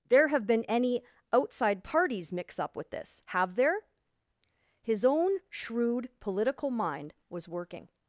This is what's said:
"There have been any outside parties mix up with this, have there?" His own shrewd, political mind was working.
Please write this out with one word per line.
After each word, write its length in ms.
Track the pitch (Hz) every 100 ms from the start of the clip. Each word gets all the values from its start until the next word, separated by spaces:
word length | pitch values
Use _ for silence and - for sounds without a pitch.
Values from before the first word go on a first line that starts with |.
| _
"There 200 | 254 302
have 160 | 285
been 180 | 208 226
any 380 | - 233 247 240 - _ _
outside 520 | 247 - - 220 196
parties 500 | - 320 349 208 165
mix 260 | 180 - -
up 160 | 156
with 140 | - -
this, 340 | - - - -
have 280 | 180 185
there?" 260 | 185 277 392 _ _ _ _ _ _ _ _ _ _
His 240 | - 214
own 340 | 247 302 359 392 _
shrewd, 600 | - - 233 233 240 247 _
political 500 | 208 190 233 277 285
mind 440 | 240 180 147 147 _ _
was 180 | 175 165
working. 420 | 170 175 175 - _